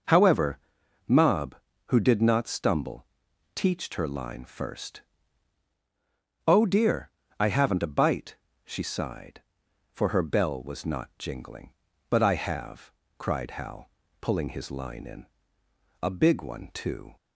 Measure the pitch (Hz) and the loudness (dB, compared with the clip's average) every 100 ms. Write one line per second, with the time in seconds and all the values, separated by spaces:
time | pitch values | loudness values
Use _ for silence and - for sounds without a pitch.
0 | - 170 196 107 73 69 _ _ _ _ | 4 6 6 4 0 -4 _ _ _ _
1 | - 139 160 87 67 - _ _ - 123 | 2 4 6 2 -4 -10 _ _ 0 2
2 | 107 110 113 113 - - 117 80 60 57 | 4 4 4 2 -2 -2 0 0 -2 -10
3 | _ _ _ _ _ - 190 180 - - | _ _ _ _ _ 0 0 0 -6 -4
4 | 78 69 60 58 64 - 55 - - - | -4 -4 -8 -10 -14 -10 -10 -8 -14 -16
5 | _ _ _ _ _ _ _ _ _ _ | _ _ _ _ _ _ _ _ _ _
6 | _ _ _ _ - 196 220 196 226 76 | _ _ _ _ 4 6 6 4 2 0
7 | - _ _ _ 104 107 135 92 82 73 | -6 _ _ _ 0 2 2 2 0 2
8 | 156 139 - - _ _ - - 85 - | 2 2 -6 -20 _ _ -12 -8 -6 -4
9 | 71 55 50 - _ _ _ _ _ - | -6 -8 -16 -20 _ _ _ _ _ -2
10 | 101 98 82 107 85 65 67 71 82 69 | 0 0 2 0 0 -2 -8 -6 -4 -4
11 | - _ 82 65 60 57 - _ _ _ | -8 _ -10 -8 -10 -16 -18 _ _ _
12 | _ 117 104 87 - 73 55 55 - _ | _ 2 2 2 -2 -6 -8 -16 -20 _
13 | _ _ - 71 62 - 57 52 - _ | _ _ -4 -4 -4 -8 -10 -12 -18 _
14 | _ _ - 95 71 69 65 67 65 58 | _ _ -2 -2 -2 -6 -8 -8 -8 -10
15 | 52 53 - _ _ _ _ _ _ _ | -12 -14 -18 _ _ _ _ _ _ _
16 | 95 90 165 156 65 57 - - - 58 | -6 2 2 2 -4 -10 -10 -6 -6 -6
17 | 52 - _ | -10 -20 _